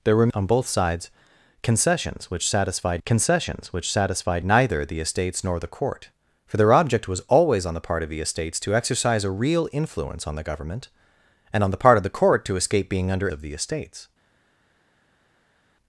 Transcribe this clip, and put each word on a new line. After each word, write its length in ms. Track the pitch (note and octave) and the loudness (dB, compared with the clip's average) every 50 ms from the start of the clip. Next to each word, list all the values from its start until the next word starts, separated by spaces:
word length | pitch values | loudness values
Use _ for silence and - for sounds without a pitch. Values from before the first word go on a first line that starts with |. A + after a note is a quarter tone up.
| _ | _
There 120 | A2+ G#2+ | 4 4
were 120 | A2 A#2 A#2 - | 6 4 4 2
on 120 | G#2 G2 | 0 2
both 200 | F#2 A2+ B2+ B2+ | 2 2 2 2
sides, 420 | - - G#2 F#2 E2+ E2+ E2+ - - _ _ _ _ _ _ _ _ _ _ | 0 0 0 0 0 0 -4 -6 -14 _ _ _ _ _ _ _ _ _ _
concessions 680 | - - A2+ A2 - E3 F3 D#3 - D2 - - - - | 0 0 2 2 2 2 0 0 -2 -8 -10 -10 -10 -8
which 200 | F2+ E2+ - - | -6 -4 -4 0
satisfied 540 | - G#2 G2 F#2+ - - - F2+ F2 E2+ - | 0 0 0 0 -4 -4 -2 -2 -2 -2 0
concessions 680 | - A#2+ A2 - - E3+ F3 - - - - - - | 0 0 2 2 2 0 0 0 -6 -8 -10 -12 -8
which 200 | - F2+ - - | -8 -6 -6 -2
satisfied 540 | - A2 G2 F#2 F#2 - - F2+ F2 F2 F2+ | 0 0 0 0 -2 -4 -2 -2 -2 -2 2
neither 400 | F#2+ G#2 A#2+ C3+ A2+ F2+ D2+ C#2+ | 4 4 4 4 2 0 -4 -4
the 160 | - E2 D#2+ | -4 -6 -6
estates 440 | D#2 - - G2 F#2 F#2 F2+ - - | -4 -4 -2 -2 -4 -4 -4 -6 -4
nor 140 | F#2 F2 E2 | -4 -4 -4
the 80 | - | -6
court, 420 | - - - C#3+ B2 - - - - _ _ _ _ _ _ _ | -10 -8 -6 -6 -6 -6 -8 -14 -20 _ _ _ _ _ _ _
for 100 | _ - | _ 2
their 160 | G#2 G#2+ G#2+ | 4 6 8
object 340 | A#2+ D3+ F3 C3+ A#2 G#2+ - | 8 6 6 4 0 -2 -2
was 140 | - F#2 F#2 | -4 -6 -6
always 460 | - - A#2+ D3+ F3 D#3+ A#2+ G2 F2 | 0 4 4 6 6 6 2 0 0
on 80 | F2 E2 | -4 -6
the 60 | E2 | -6
part 220 | - - F2 D#2+ | -4 -4 -2 -2
of 60 | D#2+ D2+ | -2 -4
the 120 | D#2 D#2 | -6 -6
estates 380 | D#2 - - - D#2+ E2 - - | -6 -6 -4 -6 -6 -6 -6 -6
to 140 | - G2 G2+ | -4 0 -2
exercise 480 | A#2 - - B2+ - - B2 A2+ G#2+ | 0 0 -2 -4 0 0 0 0 0
a 80 | G2+ G2 | 0 -2
real 380 | F#2+ G2 A#2+ D3 E3 E3+ E3 - | -2 -2 -2 0 0 0 -2 -2
influence 540 | - C#3+ D#3+ D#3+ - - C#2+ C2+ - - - | -4 -4 -4 -4 -4 -6 -6 -6 -8 -8 -8
on 80 | D#2+ D2+ | -8 -8
the 80 | D#2 | -6
government, 460 | D2+ - D2+ C#2+ C#2+ D#2 F2+ A#2+ - _ _ _ _ _ _ _ _ _ _ _ _ _ | -6 -8 -8 -8 -8 -8 -8 -10 -12 _ _ _ _ _ _ _ _ _ _ _ _ _
and 100 | - G#2+ | 0 2
on 80 | G2+ F#2+ | 2 2
the 60 | F#2+ | 0
part 220 | - - B2+ A#2+ G#2 | 4 6 6 6 6
of 40 | |
the 60 | F2+ G2 | 4 -2
court 360 | - - F#3+ G3 C#3+ A2 - | -2 2 2 4 4 2 0
to 100 | - G2 | -4 -4
escape 320 | F2+ - - - G2+ F#2+ - | -4 -2 0 0 0 0 0
being 220 | G2+ F#2 F#2 F#2 | -2 -2 0 0
under 180 | F#2+ F#2 G2 F#2 | -2 -2 -2 -4
of 120 | D#2+ D2 | -4 -6
the 120 | D2+ D2+ D2 | -10 -12 -8
estates. 560 | - - - D#3 D3+ - A2 - - - _ _ _ _ _ _ _ _ _ _ _ _ _ _ _ _ _ _ _ _ _ _ _ _ _ _ _ _ _ _ _ _ _ _ _ _ | -8 -8 -6 -6 -8 -8 -12 -16 -20 -20 _ _ _ _ _ _ _ _ _ _ _ _ _ _ _ _ _ _ _ _ _ _ _ _ _ _ _ _ _ _ _ _ _ _ _ _